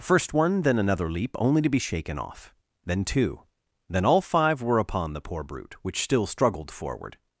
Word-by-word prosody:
First 180 -3 +3
one, 170 +5 +3
then 130 -6 +4
another 95 -5 0
leap, 105 +10 -4
only 140 +7 +3
to 155 - +2
be 140 - +3
shaken 85 - -4
off; - - -11 0.3
then 90 +3 -2
two, 125 +1 0 0.5
then 90 +2 -1
all 165 - +7
five 155 -6 +2
were 120 -1 +3
upon 95 -6 -3
the 75 - -9
poor 80 0 -8
brute, 70 - -13
which - - -2
still - - +2
struggled 75 -2 0
forward. - - -10
115 Hz, 195 wpm, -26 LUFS, -, 0.5 s, all